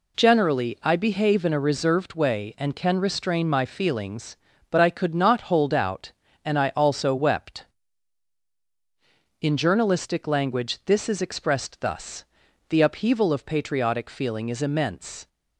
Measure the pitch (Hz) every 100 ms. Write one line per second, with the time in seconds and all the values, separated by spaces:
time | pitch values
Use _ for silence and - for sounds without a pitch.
0 | _ - 226 233 180 131 120 - 160 170
1 | 220 190 214 202 165 147 143 139 165 170
2 | 180 160 143 110 104 - 143 - 180 185
3 | 190 - 185 170 165 139 131 - 190 120
4 | 98 110 - - _ _ _ 165 170 175
5 | 180 165 190 240 - 170 143 147 95 95
6 | - _ _ _ 156 147 135 - 151 135
7 | 143 131 147 98 - - - _ _ _
8 | _ _ _ _ _ _ _ _ _ _
9 | _ _ _ _ 156 143 156 208 220 180
10 | - 170 - 143 139 123 120 - - 208
11 | - 202 180 - - 135 - - 113 78
12 | - - - _ _ _ _ 160 151 -
13 | 220 233 196 143 - 156 - 139 117 117
14 | - - 127 110 113 120 143 147 135 85
15 | - - - _ _